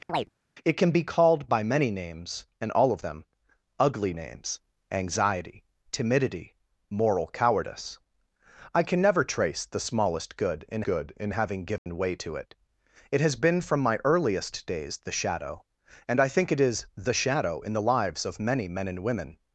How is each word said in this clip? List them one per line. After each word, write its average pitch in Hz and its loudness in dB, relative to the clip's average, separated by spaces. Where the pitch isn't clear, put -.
It 160 2
can 175 4
be 170 2
called 165 4
by 110 2
many 127 2
names, 85 -8
and 110 -4
all 123 4
of 95 -4
them 78 -10
ugly 104 2
names 78 -10
anxiety, 95 -2
timidity, 117 0
moral 101 2
cowardice. - -2
I 175 4
can 175 2
never 185 4
trace - -2
the - -4
smallest 98 -2
good 85 -2
in 110 -4
good 80 -2
in 104 -4
having 95 -2
given 87 -6
way 92 0
to 78 -8
it. - -12
It 139 2
has 151 2
been 165 2
from 147 0
my 113 2
earliest 135 0
days 78 -6
the - -10
Shadow; 80 -4
and 123 2
I 135 6
think 180 2
it 143 0
is 123 2
the 113 -2
shadow 120 -2
in 104 -6
the 107 0
lives 104 0
of 92 -8
many 110 -2
men 95 -6
and 90 -6
women. 98 -4